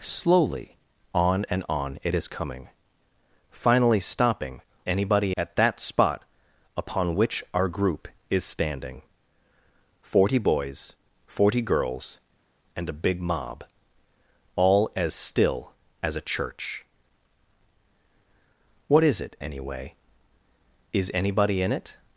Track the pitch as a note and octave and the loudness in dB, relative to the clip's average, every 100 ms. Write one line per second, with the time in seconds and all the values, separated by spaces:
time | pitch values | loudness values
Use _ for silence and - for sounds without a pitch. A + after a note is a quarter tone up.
0 | - - E3+ F3+ B2+ C2 G#1+ _ _ _ | -4 -2 2 4 2 -4 -10 _ _ _
1 | _ F2 F2+ F#2+ - F#2+ - D2+ C#2 C2+ | _ 0 2 2 0 -4 -2 -4 -4 -4
2 | E2+ E2+ - - D2+ B1+ B1+ _ _ _ | -2 -2 -4 -6 -8 -8 -16 _ _ _
3 | _ _ _ _ _ - A#2+ B2 A#2+ G#2+ | _ _ _ _ _ -2 2 4 4 2
4 | - - A#2+ A2 C2 C2 _ _ - F#2+ | 0 0 0 0 -6 -10 _ _ -4 -2
5 | G2+ G#2 G2+ F#2 F2 - A2+ - - - | 2 2 2 -2 -2 2 2 0 -4 2
6 | F#2+ C#2 _ _ _ _ _ - - G2 | 2 0 _ _ _ _ _ -10 -6 -2
7 | F2+ F2 A2 - - F#2 F#2 F2 G2+ D2+ | 0 2 0 -2 -4 -2 -2 0 0 0
8 | - _ _ F#2+ - - D#2 C#2+ C2 B1+ | -10 _ _ 0 0 0 -4 -4 -10 -12
9 | _ _ _ _ _ _ _ _ _ _ | _ _ _ _ _ _ _ _ _ _
10 | - G2+ G2 C3 F#2+ D2 C#2 C#2 - - | 0 4 4 2 2 0 -2 -8 -12 -16
11 | _ _ _ - G2+ A#2+ A2 D#2 B1+ C2 | _ _ _ 2 2 2 0 0 0 -6
12 | - - _ _ _ _ _ - F2 D#2 | -10 -14 _ _ _ _ _ -8 -8 -2
13 | F#2 F2+ F2 E2 A#1+ A1+ - _ _ _ | -2 -2 -4 -4 -6 -12 -18 _ _ _
14 | _ _ _ _ _ - F#2 G2+ A2 F#2+ | _ _ _ _ _ 2 4 4 2 -2
15 | E2+ - - - F#2 B1+ - _ _ _ | -2 0 0 2 2 0 -10 _ _ _
16 | E2 D#2 - - B1+ - - - _ _ | -6 -4 -6 -6 -6 -8 -12 -12 _ _
17 | _ _ _ _ _ _ _ _ _ _ | _ _ _ _ _ _ _ _ _ _
18 | _ _ _ _ _ _ _ _ _ D3 | _ _ _ _ _ _ _ _ _ 4
19 | D#3+ A2+ C2 - C#2+ C#2+ C2+ C2+ C2 _ | 6 2 -6 -8 -8 -8 -8 -8 -10 _
20 | _ _ _ _ _ _ _ _ _ G2+ | _ _ _ _ _ _ _ _ _ -4
21 | F#2 F2+ G2 G2+ G#2 F#2+ F#2 D3+ - - | -2 -2 0 2 2 2 0 -2 -6 -20
22 | _ | _